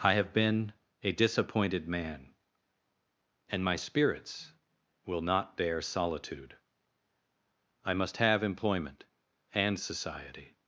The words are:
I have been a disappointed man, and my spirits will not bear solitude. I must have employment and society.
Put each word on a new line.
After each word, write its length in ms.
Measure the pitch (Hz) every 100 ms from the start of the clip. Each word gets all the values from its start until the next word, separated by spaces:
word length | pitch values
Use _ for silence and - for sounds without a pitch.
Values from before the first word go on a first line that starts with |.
I 100 | 98
have 200 | 104 95
been 400 | 110 110 110 110 - _ _
a 80 | 101
disappointed 800 | 87 110 - 90 110 98 90 82
man, 400 | 87 80 71 64 _ _ _ _ _ _ _ _ _ _ _ _
and 160 | 98
my 100 | 92
spirits 800 | 85 - 147 147 71 - - - _ _ _ _ _
will 160 | - 87
not 360 | 82 92 - -
bear 240 | 85 82
solitude. 760 | - 95 87 76 - 71 67 - _ _ _ _ _ _ _ _ _ _ _ _
I 100 | 95
must 240 | 92 92 -
have 220 | 117 107
employment 640 | 104 90 107 95 73 67 - _ _ _ _
and 240 | 104 101 98
society. 760 | - - - - - - 73 _